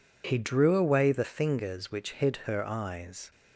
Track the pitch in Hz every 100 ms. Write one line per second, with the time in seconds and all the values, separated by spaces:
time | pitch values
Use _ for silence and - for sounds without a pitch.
0 | _ _ - 127 107 127 151 190 170 139
1 | 139 127 113 - 151 135 101 92 - 104
2 | - - 139 139 - 104 104 113 101 87
3 | 85 92 - _ _